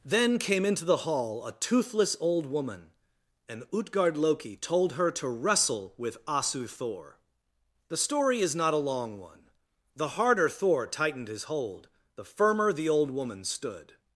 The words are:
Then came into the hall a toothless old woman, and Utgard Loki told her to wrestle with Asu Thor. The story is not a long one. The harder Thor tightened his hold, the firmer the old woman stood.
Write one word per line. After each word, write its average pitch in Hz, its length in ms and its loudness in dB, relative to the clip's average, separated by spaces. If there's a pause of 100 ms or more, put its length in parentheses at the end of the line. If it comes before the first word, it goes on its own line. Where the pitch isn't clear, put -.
Then 240 360 2
came 190 260 0
into 202 180 0
the 165 140 4
hall 117 480 -4
a 117 60 -8
toothless 214 680 2
old 170 280 0
woman, 120 420 -6 (580)
and 117 240 -12
Utgard 185 460 0
Loki 147 400 0
told 175 360 0
her 165 180 2
to - 160 -4
wrestle 117 680 0
with 117 300 -6
Asu 135 420 -2
Thor. 95 520 -10 (680)
The 165 80 -4
story 277 420 2
is 165 160 0
not 165 180 2
a 151 40 2
long 123 420 -2
one. 85 300 -20 (460)
The 147 140 -2
harder 202 400 4
Thor 151 380 2
tightened 139 400 -2
his 107 160 -8
hold, 123 440 -6 (280)
the 104 80 -12
firmer 214 500 2
the 156 160 0
old 151 220 4
woman 123 320 -6
stood. 92 500 -8 (220)